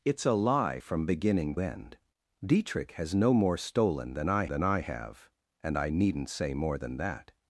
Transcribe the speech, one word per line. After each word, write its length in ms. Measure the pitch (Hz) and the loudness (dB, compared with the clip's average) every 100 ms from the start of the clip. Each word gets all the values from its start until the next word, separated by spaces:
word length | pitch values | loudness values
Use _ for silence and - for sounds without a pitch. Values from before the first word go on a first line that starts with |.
It's 220 | 143 143 | 0 0
a 80 | 139 | 2
lie 460 | 107 110 139 95 64 | 4 4 2 0 -4
from 300 | - 82 80 | -4 -2 0
beginning 500 | 87 104 98 76 73 | 2 2 2 0 -2
end. 380 | 90 52 52 - _ _ _ _ 95 | -4 -6 -14 -20 _ _ _ _ 2
Dietrich 460 | 185 - - 69 | 2 2 -6 -6
has 240 | - 80 98 | -6 0 2
no 180 | 117 | 4
more 240 | 123 95 82 | 6 4 0
stolen 560 | - 120 107 73 62 | -2 2 2 2 -4
than 160 | 67 78 | -4 0
I 160 | 101 92 | 0 0
than 160 | 73 | 0
I 160 | 92 98 | 0 0
have, 500 | 80 60 55 55 - _ _ _ | -2 -8 -10 -16 -20 _ _ _
and 160 | 80 73 | -4 -2
I 120 | 76 | 0
needn't 400 | 80 98 73 67 | 2 2 0 -6
say 240 | - 76 | -4 -4
more 240 | 69 78 71 | -2 -2 -4
than 180 | 64 65 | -6 -6
that. 360 | 92 110 - _ | -6 -6 -14 _